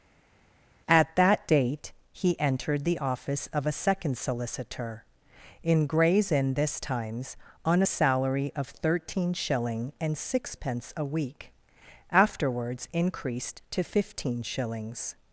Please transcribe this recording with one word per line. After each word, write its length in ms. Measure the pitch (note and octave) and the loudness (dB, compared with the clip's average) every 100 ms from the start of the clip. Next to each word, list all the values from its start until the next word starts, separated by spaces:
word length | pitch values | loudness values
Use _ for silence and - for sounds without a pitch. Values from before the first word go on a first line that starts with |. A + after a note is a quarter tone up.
| _ _ _ _ _ _ _ _ - | _ _ _ _ _ _ _ _ 4
At 280 | E3 D#3 | 4 6
that 340 | - F#3 G#3 - | 4 4 4 4
date 460 | D3+ B2 D3 - - _ | 4 4 -2 -10 -18 _
he 260 | - F3+ - | -2 0 2
entered 440 | D3 C3 - D3 | 0 0 -2 -2
the 140 | D3 E3+ | 0 -2
office 500 | C#3 B2+ - C#3 - | -2 -4 -4 -6 -2
of 140 | D3+ C#3 | -2 -2
a 60 | |
second 460 | - - - D3+ B2+ | 0 0 0 -2 -2
solicitor, 880 | - A#2+ A#2+ - B2+ - A#2 A2 _ _ _ - - - | -4 -4 -6 -8 -8 -8 -8 -8 _ _ _ -20 -20 -6
in 240 | E3 D#3+ D3 | 2 2 4
Gray's 460 | D#3+ E3 G3 G3+ | 4 4 4 4
Inn 220 | C#3+ C3+ | 2 2
this 260 | C3 D3+ - | 0 -2 -2
times, 560 | - B2 A2 A2+ B2+ - - - | -4 -4 -4 -6 -10 -14 -20 -6
on 180 | - F3 | 2 4
a 40 | |
salary 680 | F#3+ - C#3+ C3 C3+ C3+ C#3 - | 2 2 2 4 2 0 -2 -4
of 120 | C3+ | -8
thirteen 680 | - D#3 E3+ - - F3 | -2 0 0 -2 -2 -2
shilling 580 | F3+ - C3 A#2+ A2+ B2 - | -2 -2 0 0 -2 -6 -4
and 160 | D#3+ D#3 | -4 -4
sixpence 760 | - B3+ - - C#3 A#2+ - - | -2 -4 -4 -8 -4 -6 -8 -6
a 80 | |
week, 480 | C#3+ D#3+ C3+ - - _ _ _ - - _ | -4 -2 -4 -8 -20 _ _ _ -20 -20 _
afterwards 760 | F3 G#3 - C#3 B2 A#2+ B2+ - | 4 4 2 -2 -2 -4 -6 -4
increased 680 | E3+ F3 - C3+ A#2+ - - _ | -2 -2 -2 -6 -6 -8 -14 _
to 120 | - | -4
fifteen 600 | E3+ G#3 - - C#3 A#2+ | 0 0 -2 -6 -4 -4
shillings. 760 | A#2 - A#2 A2+ A2 B2+ - - _ | -4 -4 -4 -4 -8 -10 -12 -14 _